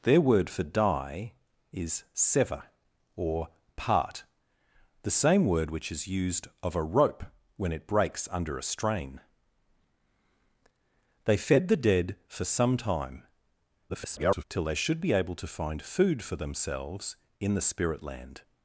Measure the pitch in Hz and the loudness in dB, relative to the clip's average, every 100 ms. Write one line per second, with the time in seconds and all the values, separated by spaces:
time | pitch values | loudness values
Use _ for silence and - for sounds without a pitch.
0 | 110 160 135 107 87 - 78 107 107 73 | 6 6 8 4 4 -2 -2 2 2 2
1 | 69 78 110 _ _ _ _ 92 85 - | -2 -8 -10 _ _ _ _ -8 -6 -6
2 | - - - - 120 - - _ _ _ | -8 -4 0 2 0 -2 -10 _ _ _
3 | _ - 82 80 80 _ _ - - 98 | _ -6 -2 -2 -6 _ _ -10 0 2
4 | 65 - - _ _ _ _ _ _ _ | 2 -8 -20 _ _ _ _ _ _ _
5 | 104 - 147 196 139 82 78 80 - 78 | -4 2 4 6 4 2 0 -4 -6 -10
6 | - 95 90 87 - _ 90 82 80 107 | -4 -2 0 -2 -8 _ -4 -2 0 4
7 | 147 - - _ _ - 92 80 - 104 | 2 0 -16 _ _ -4 -2 -2 0 2
8 | 87 - - 90 80 67 - - 107 107 | 2 -2 -6 -4 -4 -6 -6 -2 0 0
9 | 67 67 _ _ _ _ _ _ _ _ | -4 -12 _ _ _ _ _ _ _ _
10 | _ _ _ _ _ _ _ _ _ _ | _ _ _ _ _ _ _ _ _ _
11 | _ _ - 104 - 135 180 208 113 92 | _ _ 0 2 4 4 4 2 4 4
12 | 87 98 _ - 90 - 123 127 113 82 | 2 -8 _ -8 -4 2 2 2 0 -2
13 | 67 67 - _ _ _ _ _ _ - | -4 -10 -20 _ _ _ _ _ _ -10
14 | - - 90 95 - 95 78 78 - 160 | -10 -2 0 0 -2 -4 -2 -2 -2 -2
15 | 175 101 90 87 - - 78 76 - - | 2 0 0 -6 -8 -6 -4 -6 -6 2
16 | 190 135 - 78 73 65 - 67 69 98 | 2 2 -4 -6 -6 -6 -6 -6 -6 -10
17 | - - _ _ 101 101 - - 85 76 | -12 -14 _ _ -2 0 -2 0 -2 -2
18 | 73 64 64 67 _ _ | -8 -10 -14 -18 _ _